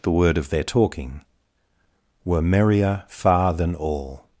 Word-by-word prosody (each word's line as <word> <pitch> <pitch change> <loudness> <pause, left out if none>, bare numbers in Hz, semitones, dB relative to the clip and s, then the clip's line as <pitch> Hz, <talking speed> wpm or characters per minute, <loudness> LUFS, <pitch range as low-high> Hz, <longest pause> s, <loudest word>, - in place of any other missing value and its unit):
the 90 - -1
word 85 0 +3
of 75 -5 -4
their - - -1
talking 70 +2 -2 1.0
Were 85 -3 -1
merrier 100 +2 +2
far 90 -1 +2
than 85 +1 -3
all." 75 -4 -7
85 Hz, 135 wpm, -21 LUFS, 75-95 Hz, 1.0 s, word